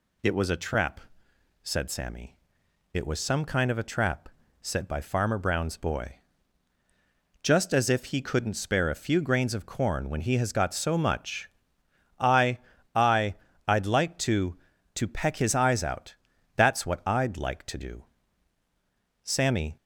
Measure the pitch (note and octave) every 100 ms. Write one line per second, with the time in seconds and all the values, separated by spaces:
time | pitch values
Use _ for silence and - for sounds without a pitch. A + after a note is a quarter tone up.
0 | _ _ - F#2+ F#2 F2 - A#2 D#2 -
1 | - - _ _ _ _ - - C#2+ -
2 | B1 A#1 A#1+ _ _ _ _ _ _ -
3 | - - - C#3 D3+ C3 B2+ A2+ A2+ -
4 | G#2 - - _ _ _ - - - D2
5 | - F#2+ G#2 A2 F#2 E2+ E2 - E2+ D2
6 | A#1 - _ _ _ _ _ _ _ _
7 | _ _ _ _ - D#3+ F3+ C#3 B2 B2+
8 | - C#3 C3+ B2+ A2+ G2 - G2 E2 D2
9 | - E3 C3 B2+ B2 A2+ - - B2 D2
10 | C2+ D#2 D#2+ B2 A#2 - F#2 - D3+ E3
11 | C#3 B1+ - - - _ _ _ _ _
12 | _ _ B2+ B2+ B2 B2 - _ _ A2+
13 | A#2+ A2+ G#2 - _ _ - G#2 G2 A#2+
14 | E3+ - - G#2+ F#2 F2 _ _ _ -
15 | A2 - D#3 - A#2+ B2+ B2+ A#2 D#2+ B1
16 | - - _ _ _ - A#2+ - F2+ F2
17 | F#2+ A#2 B2+ F2 C2 B1+ - C2+ C2 A#1+
18 | - _ _ _ _ _ _ _ _ _
19 | _ _ - - D#3 A2 D#2 -